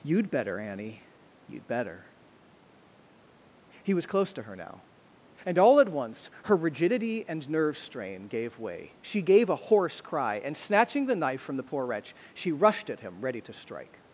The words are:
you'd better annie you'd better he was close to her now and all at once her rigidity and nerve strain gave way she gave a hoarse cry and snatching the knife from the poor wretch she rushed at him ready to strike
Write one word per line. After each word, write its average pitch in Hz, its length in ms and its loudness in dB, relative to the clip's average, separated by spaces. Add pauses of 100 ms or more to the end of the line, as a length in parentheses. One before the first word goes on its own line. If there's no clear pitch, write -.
you'd 175 280 2
better 101 280 -2
annie 104 440 -10 (420)
you'd - 220 -16
better 104 380 -6 (1800)
he 196 100 0
was 175 140 0
close 196 260 0
to 120 100 -10
her 104 120 -12
now - 280 -14 (600)
and 180 140 2
all 254 220 8
at 226 80 6
once 127 420 -8 (140)
her 208 100 6
rigidity 190 720 0
and 156 220 -6
nerve 151 280 0
strain 98 520 -10
gave 117 300 -4
way 90 420 -10
she - 200 -4
gave 190 280 8
a 156 180 -2
hoarse 190 320 2
cry 120 380 -2
and 139 200 -6
snatching 240 500 2
the 247 100 0
knife 135 240 -2
from 139 160 -6
the 131 80 -6
poor 135 240 -4
wretch 110 280 -6 (200)
she - 160 -4
rushed 170 400 2
at 107 120 -8
him 92 180 -12
ready 123 220 -6
to 107 100 -18
strike - 500 -16 (100)